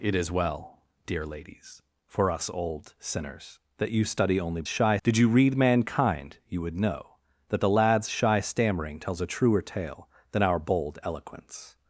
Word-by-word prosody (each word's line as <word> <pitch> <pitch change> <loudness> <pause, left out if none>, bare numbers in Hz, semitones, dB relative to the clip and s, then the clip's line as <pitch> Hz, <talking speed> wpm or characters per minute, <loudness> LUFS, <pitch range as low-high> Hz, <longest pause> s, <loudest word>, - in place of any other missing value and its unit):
It 105 -2 0
is 90 -2 -1
well, 85 -4 -3 0.3
dear 75 - -4
ladies, 75 -1 -15 0.2
for - - +1
us - - -3
old 85 -4 -7
sinners - - -8 0.2
that - - -2
you 110 -1 +2
study 95 -2 +1
only 85 -2 -5
shy. 110 -4 +3
Did 115 -1 +3
you 120 0 +6
read 135 +3 +6
mankind, 120 - +2
you 90 - -4
would 85 0 -6
know 105 +1 -3 0.3
that - - -2
the 100 - +4
lad's 110 +1 +4
shy 110 -3 +3
stammering 90 -8 -1
tells 90 -1 -5
a - - -2
truer 105 0 +2
tale - - -9 0.2
than 105 - +1
our 90 -3 +3
bold 80 - -2
eloquence. - - -11
95 Hz, 170 wpm, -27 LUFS, 85-110 Hz, 0.3 s, you